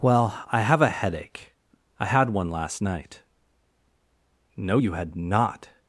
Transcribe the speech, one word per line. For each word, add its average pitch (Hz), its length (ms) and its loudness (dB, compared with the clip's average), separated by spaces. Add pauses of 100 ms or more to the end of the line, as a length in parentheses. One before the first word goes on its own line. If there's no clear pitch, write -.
"Well, 120 500 2
I 117 100 2
have 151 200 4
a 135 80 6
headache. - 640 -6 (460)
I - 60 -2
had 123 260 2
one 95 180 0
last 82 320 -4
night." 92 420 -6 (1300)
"No, 98 220 0
you 120 180 2
had 85 220 -6
not." 95 540 -2 (200)